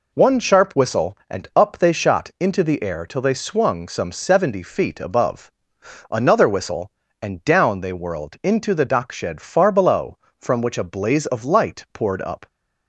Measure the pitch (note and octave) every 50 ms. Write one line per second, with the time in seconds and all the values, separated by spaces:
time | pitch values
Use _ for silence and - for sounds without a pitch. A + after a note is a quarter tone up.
0 | _ _ _ C#3 F#3 C4 C4+ B3 - - G3 F#3 F#3+ F#3+ - C#3 B2+ - - F#2+
1 | D#2+ F2+ G2+ _ _ _ - F#2+ - - _ - G3+ - - - E3+ E3+ D#3+ -
2 | - D#3+ A#2+ F2 - - _ _ E3+ G3 F#3 G3+ F3 D3+ D3+ - - G2 E2+ D#2+
3 | E2+ - - C3 A#2+ C3+ C3 - - - - G#3+ A3+ D#3+ F#2+ E2+ E2+ - - -
4 | F#2+ F2 F2 - - - F3+ G3 F#3 C#3+ G2+ F#2+ F2 - - - F3+ G2 - -
5 | - - - A#2+ A2 D#2 - - - _ _ _ _ _ _ _ _ - - -
6 | - _ - A2+ A#2+ D3+ G#3 A3+ F#3+ A#2+ G2 F#2 - - E2 D#2+ F2+ - _ _
7 | _ _ _ _ - G#2 F#2+ F2 _ C#3+ D#3 F#3+ E3 B2 G2+ F#2 F2+ F#2 F#2 F2
8 | F2 F2 E2+ D#2 D2+ D2+ - _ - F3+ A3 A3 A3 G#3+ F#3+ D#3 C#3 - C3 B2
9 | C3 - - - - F2 D#2+ D2 - - - E3+ F3+ G#3+ F#3+ G3 F#3 D#3 A2 E2+
10 | C#2 A#1 - _ _ _ _ _ - - B2+ A#2+ A#2 A#2+ - - G2+ F2 - G2
11 | G2 A2 C#3 D#3 D3 - B2+ A2+ A2 C3 F3+ A3 D#3+ F2 - - - _ _ -
12 | A#2 G2+ F#2+ F#2 - E2+ E2+ _ - _ _ _ _ _ _ _ _